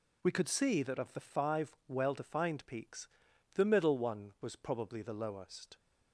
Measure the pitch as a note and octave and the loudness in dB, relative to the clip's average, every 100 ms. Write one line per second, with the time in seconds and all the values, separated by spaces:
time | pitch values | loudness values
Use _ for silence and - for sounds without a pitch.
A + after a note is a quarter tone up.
0 | _ _ F3+ - - - C#4 F3+ C3 C3 | _ _ 0 2 -2 0 2 2 0 -4
1 | B2 D3+ - D#3+ C#3+ D#3 D3+ - - C3 | -6 -8 -4 -2 0 0 -2 -10 -6 0
2 | C3+ C#3 - D3+ E3+ D3 - A#2 - - | 0 0 -6 -2 -2 -2 -8 -10 -10 -14
3 | - _ _ _ _ - G3+ G#3 D#3+ C3+ | -16 _ _ _ _ 2 6 6 6 4
4 | A#2 G#2 G2+ - A#2+ - - A#2+ G#2+ A2+ | 0 -2 -12 -10 -10 -8 -4 -4 -4 -6
5 | G#2 G#2+ A2 G2 F#2 - - - _ _ | -8 -6 -6 -8 -14 -18 -18 -20 _ _
6 | _ | _